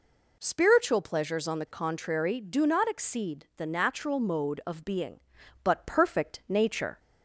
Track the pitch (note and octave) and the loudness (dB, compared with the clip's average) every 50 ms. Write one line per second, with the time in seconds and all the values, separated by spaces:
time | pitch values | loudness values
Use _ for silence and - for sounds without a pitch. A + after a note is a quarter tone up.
0 | _ _ _ _ _ _ _ _ - - - - E4+ G4 A#4 A#4+ - - B3+ G3+ | _ _ _ _ _ _ _ _ -10 -8 0 4 6 8 8 6 6 4 0 0
1 | - - - D#3 D3+ D3+ E3 D#3+ D3+ E3 D#3+ D#3 D#3 _ - - E3+ D#3+ E3 D#3+ | 0 0 -2 -2 -2 0 -4 -4 -4 -4 -4 -4 -6 _ -6 -4 -2 -2 -2 -4
2 | - - D#3+ D#3 D#3 F3 A#3 B3+ G#3+ F3+ E3 C#4 D#4 D4+ D#4+ F4+ A4 A#4+ G#4 - | -2 -2 0 0 0 0 -2 -4 -8 -4 0 2 2 4 4 2 2 0 -2 -6
3 | - - - A#3+ G#3+ F3 D3 C#3+ - _ _ - E3 D#3 D#3+ E3+ F#3 A#3 - - | -8 -6 -4 -4 -4 -4 -4 -8 -12 _ _ -8 -6 -4 0 0 0 0 0 -2
4 | - D4 C#4+ C#4 A#3 G3 E3+ D#3 C#3+ C#3+ D3 - - F3 E3+ D#3+ D#3 G3+ G3 F3+ | -4 -2 -2 0 0 0 0 0 -2 -2 -4 -4 -6 -10 -10 -8 -6 -4 -4 -4
5 | D#3+ A2 - - _ _ _ - - - - - _ F#3+ E3 - - - - D4+ | -4 -6 -8 -16 _ _ _ -20 -20 -20 -20 -2 _ 0 0 0 -4 -2 2 2
6 | F4 - - E3+ D3 - - - _ - F#3+ G#3 A3 - - - C#3+ D#2+ - _ | 2 4 2 -2 -2 -2 -8 -20 _ -2 2 2 2 2 0 -4 -6 -8 -8 _
7 | _ _ _ _ | _ _ _ _